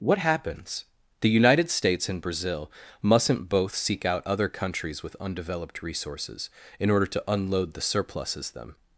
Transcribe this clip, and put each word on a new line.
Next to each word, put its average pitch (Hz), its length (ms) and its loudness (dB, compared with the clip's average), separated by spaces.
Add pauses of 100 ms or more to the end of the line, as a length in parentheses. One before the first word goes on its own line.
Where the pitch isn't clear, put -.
"What 156 160 4
happens? - 680 -4 (340)
The 110 100 4
United 123 400 6
States - 400 0
and 90 140 -6
Brazil 85 480 -6 (320)
mustn't 110 460 4
both 98 260 2
seek - 280 -4
out 90 220 -2
other 101 220 0
countries 90 560 -6
with - 160 -10
undeveloped 85 640 -8
resources, - 680 -8 (280)
in 104 100 2
order 101 180 4
to - 200 -4
unload 95 480 0
the - 60 -10
surpluses - 720 -4
them. 57 260 -14 (200)